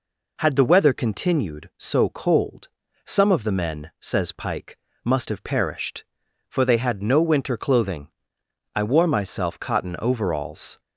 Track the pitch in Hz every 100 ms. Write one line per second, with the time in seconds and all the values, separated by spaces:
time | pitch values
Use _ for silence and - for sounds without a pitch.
0 | _ _ _ - 156 139 127 180 156 -
1 | 117 - 180 165 92 76 - _ - 135
2 | 107 - 175 156 90 - - _ _ _
3 | - - 208 165 110 190 85 76 76 _
4 | - 110 90 - 98 80 - - _ _
5 | 117 131 - 104 - 135 82 78 - -
6 | _ _ _ _ _ - 127 117 123 101
7 | 104 139 165 147 - 120 - 127 98 78
8 | 71 _ _ _ _ _ _ 107 107 147
9 | 175 117 98 - 87 - - 113 90 87
10 | 117 123 98 76 73 76 - - _